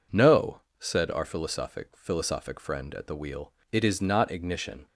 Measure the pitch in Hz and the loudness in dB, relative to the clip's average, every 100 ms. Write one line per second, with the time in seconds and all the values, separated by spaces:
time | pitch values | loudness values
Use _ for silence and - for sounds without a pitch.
0 | _ 98 139 131 - - _ _ - 92 | _ 6 8 8 4 -10 _ _ -2 0
1 | 82 - - 85 78 - 65 - - _ | 0 -2 -4 -6 -4 -6 -8 -10 -14 _
2 | - 85 - 71 - - - 69 69 - | -4 -4 -2 -4 -6 -12 -8 -8 -8 -12
3 | - 76 73 69 73 _ _ 110 110 92 | -10 -8 -8 -8 -12 _ _ 2 2 2
4 | 95 101 113 92 87 87 - 71 - | 2 2 2 -2 -6 -6 -6 -12 -18